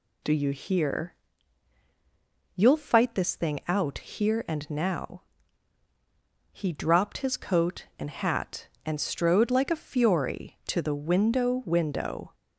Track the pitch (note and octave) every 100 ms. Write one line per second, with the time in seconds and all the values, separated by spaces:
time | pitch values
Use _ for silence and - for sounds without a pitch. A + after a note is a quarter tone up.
0 | _ _ - D3+ C#3+ C#3 - F#3 D3 -
1 | F3 _ _ _ _ _ _ _ _ _
2 | _ _ _ _ _ - A3 D4+ - A3+
3 | B3 - F3+ - D#3+ D3 - F#3+ D3+ -
4 | - - G#3+ A3+ - D3+ C#3+ D3 F#3 E3+
5 | - - _ _ _ _ _ _ _ _
6 | _ _ _ _ _ - F#3+ D3+ D#3+ E3+
7 | G#3 - C4 - - F3 E3+ - - -
8 | D3 - F#3 C#3 - - - _ - D3+
9 | - - E3+ F#3 A#3 B3+ C4+ D#4+ - B3
10 | A#3 E3+ C3 - - _ - F3 D3+ C#3+
11 | D3 F3+ G#3+ B3 B3 B3+ A#3+ E3+ D#3 -
12 | - - - _ _